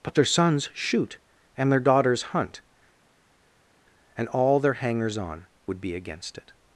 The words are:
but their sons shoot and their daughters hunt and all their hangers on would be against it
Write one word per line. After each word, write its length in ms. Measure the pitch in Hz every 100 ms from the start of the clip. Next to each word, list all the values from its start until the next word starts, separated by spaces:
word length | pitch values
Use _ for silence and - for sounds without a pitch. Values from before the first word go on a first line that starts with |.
but 120 | -
their 100 | -
sons 440 | 135 - 170 143 -
shoot 440 | - - 233 131 - _ _ _ -
and 140 | 135
their 80 | 135
daughters 440 | 131 135 131 120
hunt 380 | - 175 98 - _ _ _ _ _ _ _ _ _ _ _ _ _ _ _ -
and 120 | 117
all 320 | 131 131 143
their 140 | 139
hangers 440 | 127 127 117 113 107
on 280 | 90 80 92 _ -
would 140 | 92
be 140 | 95
against 440 | 87 90 82 - -
it 140 | - _ _